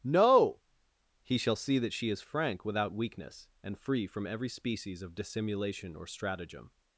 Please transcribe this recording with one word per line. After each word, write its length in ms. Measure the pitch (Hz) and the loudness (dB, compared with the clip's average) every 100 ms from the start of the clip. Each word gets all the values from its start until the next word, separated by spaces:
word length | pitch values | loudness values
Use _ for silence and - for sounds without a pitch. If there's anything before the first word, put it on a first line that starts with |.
No! 580 | 123 165 233 262 139 - _ _ _ _ _ _ | 4 6 8 8 6 0 _ _ _ _ _ _
he 140 | - 127 | -2 0
shall 180 | - | 2
see 220 | 107 - 135 | 0 2 2
that 140 | 117 | 2
she 160 | - 113 | -2 -2
is 120 | 101 | -4
frank 460 | - 147 156 92 | -4 -2 -2 -2
without 280 | 107 107 104 | -2 0 -2
weakness, 560 | 101 117 - 73 - - _ | -2 -4 -4 -12 -14 -20 _
and 140 | 95 101 | -10 -8
free 300 | - 131 95 | -2 -2 -2
from 200 | 107 98 | -4 -6
every 220 | 110 127 | -4 -6
species 540 | - 123 110 98 87 | -4 -4 -4 -6 -8
of 120 | 90 | -10
dissimulation 800 | 85 - 110 107 101 101 95 92 | -8 -6 -4 -2 -2 -2 -4 -10
or 120 | 80 85 | -12 -12
stratagem.' 640 | - 101 92 82 73 57 _ _ | -6 -6 -6 -8 -12 -18 _ _